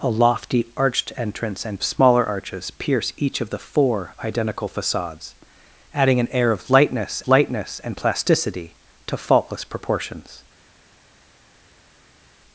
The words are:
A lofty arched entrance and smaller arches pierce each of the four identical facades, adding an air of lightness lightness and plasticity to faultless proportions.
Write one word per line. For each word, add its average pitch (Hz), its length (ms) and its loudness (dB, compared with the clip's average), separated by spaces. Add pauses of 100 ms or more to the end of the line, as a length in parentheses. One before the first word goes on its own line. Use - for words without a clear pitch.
A 135 60 0
lofty 117 560 2 (100)
arched - 400 -2
entrance 107 480 -6
and 104 180 -6
smaller 123 440 4
arches 98 440 -6
pierce - 460 -4
each - 240 -4
of 107 80 -4
the 104 100 -6
four 117 640 0
identical 110 460 -4
facades, 87 680 -6 (600)
adding 135 260 4
an 120 120 0
air 123 200 2
of - 160 -4
lightness 131 580 2
lightness 131 580 2
and 117 140 -6
plasticity 104 760 -2 (320)
to 131 100 -4
faultless - 460 2
proportions. - 800 -6 (2000)